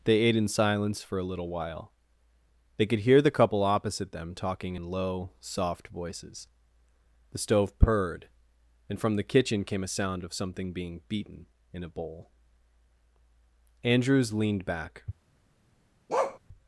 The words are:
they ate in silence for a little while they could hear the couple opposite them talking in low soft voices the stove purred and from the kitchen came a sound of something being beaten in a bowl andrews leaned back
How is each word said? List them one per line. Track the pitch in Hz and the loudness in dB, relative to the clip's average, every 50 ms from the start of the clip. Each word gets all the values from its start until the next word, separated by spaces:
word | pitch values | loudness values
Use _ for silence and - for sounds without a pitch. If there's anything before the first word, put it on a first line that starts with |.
| _ | _
they | 113 110 | 4 4
ate | 107 113 117 113 | 6 6 4 4
in | 110 107 | 4 2
silence | 104 - - 107 104 104 104 104 104 104 - - | 2 2 2 2 2 2 2 0 -2 -4 -6 -8
for | - 98 95 | -6 -6 -4
a | 92 | -4
little | 92 92 87 87 87 | -4 -6 -6 -6 -6
while | 85 85 80 82 80 78 - - _ _ _ _ _ _ _ _ _ _ _ _ _ _ _ _ _ | -4 -4 -6 -6 -8 -10 -14 -16 _ _ _ _ _ _ _ _ _ _ _ _ _ _ _ _ _
they | - 110 | 0 0
could | 101 117 107 | 2 2 0
hear | 101 123 131 143 | 4 6 6 8
the | 147 151 | 8 6
couple | - - 117 104 110 101 98 | 4 4 4 4 4 0 2
opposite | 98 101 104 - 107 - - 98 92 | 2 2 2 0 -4 -6 -6 -10 -8
them | - 82 82 82 90 | -8 -10 -10 -10 -10
talking | - - 92 92 - - 92 90 | -6 -6 -6 -6 -6 -8 -8 -8
in | 90 87 85 | -8 -8 -6
low | 90 95 95 92 92 92 92 92 _ _ | -4 -4 -2 -4 -4 -6 -8 -10 _ _
soft | - - - - 92 87 85 - _ - | -16 -10 -4 -2 -2 -2 -2 -6 _ -14
voices | - 87 87 85 85 - - 76 - - - _ _ _ _ _ _ _ _ _ _ _ _ _ _ _ _ _ | -10 -10 -8 -8 -10 -12 -16 -16 -18 -18 -20 _ _ _ _ _ _ _ _ _ _ _ _ _ _ _ _ _
the | - 107 | -10 -10
stove | - - 110 104 101 98 _ _ | 0 2 4 4 4 2 _ _
purred | - - 113 104 95 85 80 - - - _ _ _ _ _ _ _ _ _ _ _ - | 4 4 4 0 0 -4 -6 -12 -16 -20 _ _ _ _ _ _ _ _ _ _ _ -10
and | 101 98 | -6 -2
from | - 113 107 | 0 0 0
the | 101 98 | 0 -2
kitchen | - - 131 131 - 117 101 98 | 4 4 4 4 4 -2 -2 -2
came | - 104 98 | -2 -4 -4
a | 95 92 | -4 -4
sound | - - 98 95 92 90 90 | -4 -4 -4 -4 -4 -6 -8
of | 82 - | -10 -8
something | - 101 92 90 101 95 92 | -6 -6 -6 -6 -6 -8 -6
being | 85 92 90 85 85 87 _ _ | -6 -6 -8 -8 -10 -12 _ _
beaten | 110 104 95 - 82 78 78 _ _ _ _ _ | -6 -6 -6 -8 -16 -20 -20 _ _ _ _ _
in | - 90 | -12 -12
a | 90 82 | -12 -10
bowl | - - 82 80 80 82 - _ _ _ _ _ _ _ _ _ _ _ _ _ _ _ _ _ _ _ _ _ _ _ _ _ _ _ _ _ _ _ - | -10 -10 -10 -10 -12 -16 -20 _ _ _ _ _ _ _ _ _ _ _ _ _ _ _ _ _ _ _ _ _ _ _ _ _ _ _ _ _ _ _ 2
andrews | 123 120 127 123 131 139 135 127 107 | 4 4 4 6 6 4 4 4 2
leaned | 107 107 107 104 104 98 90 | 0 0 2 2 0 0 -2
back | - 87 82 76 - _ - _ - - _ _ _ _ _ _ _ _ _ _ _ _ _ _ _ _ _ _ - - 523 523 - - - _ _ - _ _ | -4 -6 -6 -6 -10 _ -14 _ -14 -14 _ _ _ _ _ _ _ _ _ _ _ _ _ _ _ _ _ _ -2 0 0 0 0 -4 -14 _ _ -20 _ _